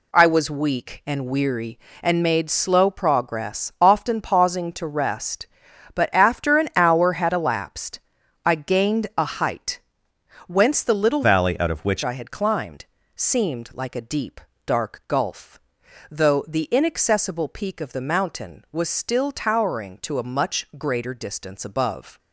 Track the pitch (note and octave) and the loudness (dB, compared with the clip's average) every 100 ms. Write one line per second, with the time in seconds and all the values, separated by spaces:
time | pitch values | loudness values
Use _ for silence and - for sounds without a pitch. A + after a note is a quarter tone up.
0 | _ E3+ E3+ D#3+ D3+ C#3+ D3+ B2+ - - | _ 4 6 4 0 -4 -2 -2 -6 -14
1 | - C#3+ B2+ C#3 C#3 A#2+ A2+ A#2 - - | -6 -6 -2 0 0 -2 -6 -10 -20 -6
2 | F3 E3+ E3+ E3 D#3+ - - F3+ G3 - | 0 2 2 2 0 -4 2 4 4 2
3 | E3+ C3+ B2 A2+ G#2+ - - _ F3+ G#3+ | 2 2 0 -6 -6 -8 -10 _ 6 6
4 | - A3+ - F#3 F3+ F3+ E3+ E3+ D#3+ D3 | 0 -4 2 4 4 2 -6 -6 -6 -2
5 | C3 G#2+ - - - _ _ - - - | -2 -2 -8 -10 -14 _ _ -20 -12 -2
6 | E3+ F#3 G#3 B3 D4 D4+ D#4 - E3+ E3 | 0 6 4 4 2 2 2 2 4 6
7 | F3+ E3 E3+ F3+ D#3 A2 - - - - | 4 2 0 0 0 -2 -6 -12 -12 -14
8 | _ _ _ _ E3+ D#3+ D3 F#3 G3+ A3 | _ _ _ _ 0 0 2 2 2 0
9 | G#3+ - D3 - D3+ E2+ - - _ _ | -2 -2 -4 -2 -4 -4 -10 -10 _ _
10 | _ _ _ - - F3+ A#3 D4 - G#3 | _ _ _ -20 -4 2 4 2 0 2
11 | G#3+ D4 A#2+ F#2+ F2+ E2+ E2+ D#2+ G2+ F#2+ | 2 2 4 4 4 0 -2 0 -2 -2
12 | C3 C3 - - G#3 G3+ F#2+ D2 - _ | -4 -6 -12 -4 -2 -2 -6 -14 -20 _
13 | _ - - B3 G3 A#2+ A#2 - C3 B2+ | _ -6 -2 0 0 -4 -10 -8 -6 -6
14 | A#2 D3 A2+ - - _ - A#2+ A2 - | -4 -4 -4 -12 -20 _ -2 -2 -2 -10
15 | _ C#3 G#2 - - - _ _ _ - | _ -2 -2 -6 -20 -20 _ _ _ -20
16 | - D3+ D3+ C#3+ - D#3+ D#3+ B3+ D#4+ D#4+ | -18 0 2 2 -2 -6 0 0 0 -2
17 | - G#3 - E3 D3 - G3 - C#3+ C3 | 0 0 0 -4 -6 -4 -8 -6 -8 -6
18 | C3 F3 F#3+ - F#2 D#2 _ D#3 E3+ - | -2 -2 -2 -6 -14 -14 _ -4 -4 -4
19 | - A#3+ C#4+ C4+ G#3+ A3+ G3+ B2 G2 F#2 | -2 -2 -2 -4 -2 0 0 -4 -8 -12
20 | - C#3 A#2+ B2+ E3 - - C#3 D3 B2 | -6 -4 -2 -2 -2 -4 -10 -6 -4 -2
21 | A#2+ B2 G#2+ - F#2 F#2+ G2+ C3 B2 D#2+ | -4 -8 -10 -10 -12 -10 -6 -2 -2 -4
22 | - - _ | -14 -20 _